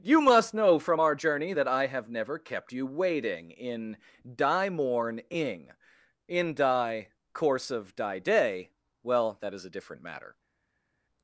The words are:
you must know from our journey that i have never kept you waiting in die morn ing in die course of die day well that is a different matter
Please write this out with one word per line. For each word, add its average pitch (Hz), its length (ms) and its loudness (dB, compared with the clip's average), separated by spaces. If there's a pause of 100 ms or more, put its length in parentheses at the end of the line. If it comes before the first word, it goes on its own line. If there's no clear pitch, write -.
you 269 160 6
must 240 360 6
know 196 240 6
from 160 220 0
our 156 160 4
journey 156 360 -2
that 143 160 0
i 131 200 0
have 123 240 -6
never 117 280 -4
kept - 320 -10
you 127 140 -6
waiting 131 640 -4
in 113 460 -10 (380)
die 165 340 0
morn 120 520 -2 (100)
ing 104 400 -6 (580)
in 175 240 -2
die 123 600 0 (200)
course 139 380 0
of 104 240 -6
die 101 240 -4
day 107 540 0 (300)
well 117 360 0
that 98 160 -8
is 90 100 -14
a 92 60 -14
different 80 320 -14
matter 69 320 -16 (880)